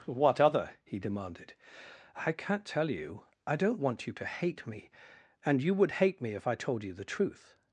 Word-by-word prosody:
"What 145 +1 +4
other?" 150 +1 +5
he 105 - -7
demanded. 100 -4 -7 0.6
"I 160 - 0
can 200 +5 -2
not 205 - -15
tell 155 -2 0
you. 130 - -7 0.2
I 145 - +1
don't 205 +8 +2
want 130 - -2
you - - -5
to - - -9
hate 175 -3 -3
me. 110 -3 -12 0.5
And 140 -3 +4
you 185 +7 +3
would 195 -2 +4
hate 190 -5 +4
me 110 -4 -4
if 100 - -9
I 120 - +2
told 115 -3 -3
you 95 - -8
the - - -11
truth." - - -3
145 Hz, 210 wpm, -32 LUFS, 110-175 Hz, 0.6 s, other